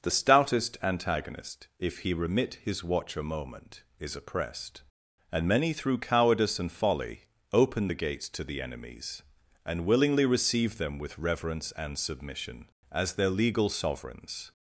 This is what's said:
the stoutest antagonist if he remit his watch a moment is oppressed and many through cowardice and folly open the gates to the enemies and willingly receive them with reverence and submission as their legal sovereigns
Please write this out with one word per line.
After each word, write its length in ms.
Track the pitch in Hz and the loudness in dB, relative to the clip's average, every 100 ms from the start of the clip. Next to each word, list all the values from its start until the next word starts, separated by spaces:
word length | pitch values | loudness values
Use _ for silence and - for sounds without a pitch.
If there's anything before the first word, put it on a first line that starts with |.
the 80 | 87 | 0
stoutest 680 | - - 139 135 120 - - | 0 8 8 8 0 0 -4
antagonist 840 | 95 90 - 80 - - - - - _ | -2 0 0 -2 -2 -12 -12 -16 -20 _
if 220 | 90 - | -4 -2
he 160 | 92 | -2
remit 400 | 85 85 104 127 - | 0 2 0 0 -4
his 200 | - 95 | -6 -4
watch 320 | 85 87 - | 0 -2 -2
a 60 | 80 | -8
moment 640 | 78 78 69 - - - _ _ | -4 -6 -6 -12 -18 -20 _ _
is 160 | 73 | -10
oppressed 640 | 71 - 90 62 - - - - _ _ _ _ | -10 -6 -4 -4 -8 -14 -18 -20 _ _ _ _
and 160 | 82 85 | 0 2
many 260 | 113 160 | 2 2
through 260 | 151 135 123 | -2 -2 -2
cowardice 580 | - 120 120 110 107 - | 2 4 6 6 2 0
and 140 | 87 | -6
folly 540 | - 107 78 58 57 _ _ _ | 0 2 2 -2 -10 _ _ _
open 340 | 104 131 117 98 | 4 4 2 -2
the 80 | |
gates 360 | 85 78 71 - | -2 -2 -4 -8
to 140 | - | -10
the 180 | 71 69 | -8 -6
enemies 600 | 64 60 60 58 - - - _ _ _ - | -8 -10 -12 -12 -12 -14 -18 _ _ _ -6
and 180 | 85 | -2
willingly 400 | 85 123 147 143 | 4 4 6 6
receive 540 | 135 123 - 120 113 - | 4 4 2 2 0 0
them 200 | 76 71 | -4 -4
with 200 | 73 - | -8 -2
reverence 560 | 82 82 82 80 - - | -2 0 -2 -4 -6 -8
and 220 | 76 71 | -6 -6
submission 720 | - 69 71 65 - 60 64 _ _ | -6 -6 -8 -8 -10 -12 -18 _ _
as 260 | 78 92 - | -2 -2 2
their 120 | 95 | 2
legal 400 | 92 117 113 104 | 4 2 4 2
sovereigns 840 | - 80 67 64 - - - - _ | 0 -2 -2 -8 -12 -12 -12 -14 _